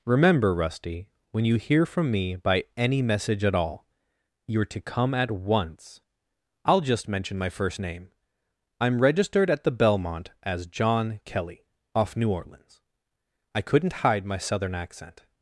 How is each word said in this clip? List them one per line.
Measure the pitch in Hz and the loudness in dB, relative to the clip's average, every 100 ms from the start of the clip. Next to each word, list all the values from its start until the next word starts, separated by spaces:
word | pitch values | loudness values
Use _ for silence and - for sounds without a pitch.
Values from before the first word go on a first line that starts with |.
"Remember, | - 127 175 165 104 | 2 4 6 6 4
Rusty, | 85 82 - 85 85 98 _ _ | 2 -2 -4 -10 -10 -12 _ _
when | 110 | -2
you | 113 113 | 2 0
hear | - 151 | 2 2
from | 175 - 151 | 2 0 0
me | 104 92 | 0 -2
by | 90 98 95 - | -2 2 2 0
any | - 120 135 | -2 0 0
message | 123 104 - 104 | 0 0 0 0
at | 104 | 2
all, | 92 82 - _ _ _ _ _ _ - | 2 -2 -6 _ _ _ _ _ _ -4
you're | 110 104 | -2 -2
to | 104 | -4
come | - - 127 | -6 -2 0
at | 127 123 | 0 -2
once, | 101 95 110 82 80 - - _ _ _ _ _ _ | -4 0 0 0 -10 -20 -20 _ _ _ _ _ _
I'll | - 190 | 2 2
just | 139 117 - | 2 -2 -2
mention | 98 98 98 | -6 -6 -4
my | 92 | -6
first | - 95 - | -2 -4 -4
name. | 90 87 92 _ _ _ _ _ _ _ | -8 -8 -16 _ _ _ _ _ _ _
I'm | 123 123 | 0 4
registered | 131 160 202 196 185 | 4 4 0 2 2
at | 147 | 0
the | 160 | -2
Belmont | 123 110 104 87 82 92 _ | 2 2 4 -2 -6 -10 _
as | 98 90 87 | -6 -6 -8
John | - 110 113 113 107 | -2 0 0 -2 -8
Kelly | - 101 85 87 _ _ _ | -6 -6 -6 -14 _ _ _
off | 110 107 117 | -2 -2 0
New | 113 | 0
Orleans | 90 - - _ _ _ _ _ _ _ _ _ | -2 -6 -20 _ _ _ _ _ _ _ _ _
I | - | -8
couldn't | - 147 175 - | 0 0 0 0
hide | 131 107 | 0 0
my | 98 98 | -2 -6
Southern | - 104 95 | -4 -4 -2
accent. | 90 87 - 87 - _ _ | -6 -10 -14 -20 -20 _ _